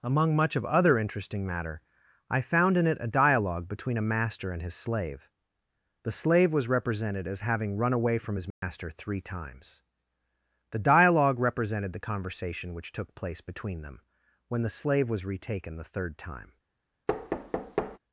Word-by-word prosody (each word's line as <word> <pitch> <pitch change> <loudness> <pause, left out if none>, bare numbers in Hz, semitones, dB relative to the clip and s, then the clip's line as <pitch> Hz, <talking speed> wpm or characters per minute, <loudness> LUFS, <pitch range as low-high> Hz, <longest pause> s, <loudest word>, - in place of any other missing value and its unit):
Among 155 +6 +3
much 155 +1 +3
of - - 0
other 165 -4 +6
interesting 105 -2 -4
matter, 85 -3 -6 0.4
I 130 - +1
found 170 +8 +4
in 175 -2 +4
it 160 - +2
a 120 - -5
dialogue 105 -9 +4
between 115 +5 -4
a 110 -1 -1
master 110 -3 -1
and 90 -2 -6
his 85 0 -6
slave. 90 - -3 0.7
The 115 - -4
slave 170 - +5
was 145 -6 +1
represented 110 -6 -1
as 95 0 -3
having 110 -3 -1
run 120 +3 +2
away 120 -1 +2
from 115 -2 -6
his 95 -2 -5
master 90 -3 -8
three 100 +5 -7
times. 80 -9 -11 0.9
The 110 - -4
dialogue 140 - +7
represented 110 -5 -1
the 90 - -9
conversation 90 -4 -5
which 85 0 -7
took - - -7
place - - -7
between 100 -8 -8
them, 70 -3 -15 0.5
when 120 -1 -2
the 115 - -1
slave 140 0 +2
was 105 -4 -3
retaken 95 -4 -6
the 80 0 -13
third 90 -6 -6
time. - - -13
110 Hz, 160 wpm, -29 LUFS, 90-125 Hz, 0.9 s, dialogue